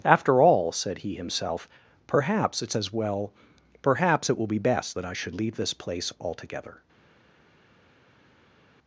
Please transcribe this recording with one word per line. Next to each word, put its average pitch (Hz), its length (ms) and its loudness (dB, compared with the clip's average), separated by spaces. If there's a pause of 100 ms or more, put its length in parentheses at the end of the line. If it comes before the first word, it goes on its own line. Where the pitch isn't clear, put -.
"After 147 380 6
all," 110 300 6
said - 280 -6
he 101 160 -6
himself, 87 540 -6 (380)
"perhaps 143 540 0
it's - 140 -8
as 101 160 -2
well 104 400 -4 (500)
perhaps 151 480 4
it 127 80 2
will 113 100 -2
be 107 120 0
best 117 340 0
that 90 120 -6
I 90 80 -8
should - 220 -8
leave 110 220 -4
this 98 180 -4
place - 460 -8
altogether." - 640 -10 (2000)